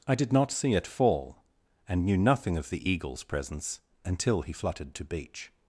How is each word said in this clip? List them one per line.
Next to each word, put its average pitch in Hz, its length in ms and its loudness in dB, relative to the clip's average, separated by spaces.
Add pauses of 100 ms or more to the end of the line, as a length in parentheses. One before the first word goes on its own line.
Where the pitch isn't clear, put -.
I 135 80 4
did 123 180 0
not 135 180 4
see 135 220 0
it 90 140 2
fall, 73 560 0 (440)
and 90 180 0
knew 98 120 4
nothing 101 400 2
of 78 120 -6
the 90 200 -2
eagle's 78 360 -2
presence - 580 -6 (240)
until 92 360 0
he 80 120 -8
fluttered 80 400 -6
to - 100 -12
beach. - 480 -10 (180)